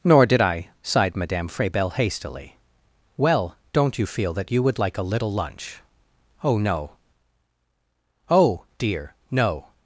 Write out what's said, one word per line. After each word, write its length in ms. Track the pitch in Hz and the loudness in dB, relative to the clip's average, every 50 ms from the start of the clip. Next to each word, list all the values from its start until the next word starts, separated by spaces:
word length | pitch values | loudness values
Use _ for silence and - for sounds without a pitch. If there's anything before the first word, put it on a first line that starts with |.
| _ | _
'Nor 220 | 180 160 139 127 | 6 8 8 8
did 160 | 101 123 120 | 6 4 2
I,' 280 | 107 92 85 85 85 - _ _ | 2 2 0 -4 -8 -14 _ _
sighed 340 | - - - 120 101 92 87 | -10 -2 0 2 2 2 0
Madame 320 | 98 - - 95 87 85 | -4 -4 -4 -4 -4 -4
Frabelle 440 | - - - 117 95 - 101 95 92 | -6 -4 -4 -4 -2 0 -2 -2 -2
hastily. 640 | - - 123 101 - - - - - 135 - 160 _ _ _ _ _ _ _ _ _ _ _ _ _ | -2 -2 -2 -2 -4 -8 -12 -12 -12 -14 -16 -18 _ _ _ _ _ _ _ _ _ _ _ _ _
'Well, 380 | - 135 160 165 120 92 82 - _ _ _ - | -2 0 2 2 0 -2 -4 -8 _ _ _ 0
don't 260 | 151 143 139 - - | 0 0 0 0 -2
you 60 | 104 | -4
feel 280 | - - - 101 87 80 | -4 -2 -4 -4 -2 -2
that 180 | 98 92 - | -4 -4 -2
you 120 | 120 123 127 | -2 0 0
would 160 | 135 123 - | 0 0 0
like 180 | 104 95 - | -4 -4 -2
a 60 | - 95 | -4 -4
little 280 | 92 107 117 117 107 | -2 -2 -2 -2 -2
lunch?' 500 | 101 104 82 73 - - - - - - _ _ _ _ _ _ _ _ _ _ _ _ - | -4 -4 -4 -6 -10 -16 -16 -16 -18 -20 _ _ _ _ _ _ _ _ _ _ _ _ -2
'Oh 140 | 151 120 | 0 0
no 400 | 104 104 104 87 78 76 71 - _ _ _ _ _ _ _ _ _ _ _ _ _ _ _ _ _ _ _ _ _ _ _ _ _ _ - | 2 2 0 0 -2 -4 -10 -14 _ _ _ _ _ _ _ _ _ _ _ _ _ _ _ _ _ _ _ _ _ _ _ _ _ _ 2
oh 320 | 165 190 180 127 90 85 - _ _ | 4 4 4 4 2 -4 -10 _ _
dear, 360 | _ 131 107 95 78 71 - _ _ _ _ | _ -4 -4 -4 -4 -8 -12 _ _ _ _
no. 420 | 131 131 120 101 80 71 - _ _ _ _ | 0 0 0 0 0 -4 -10 _ _ _ _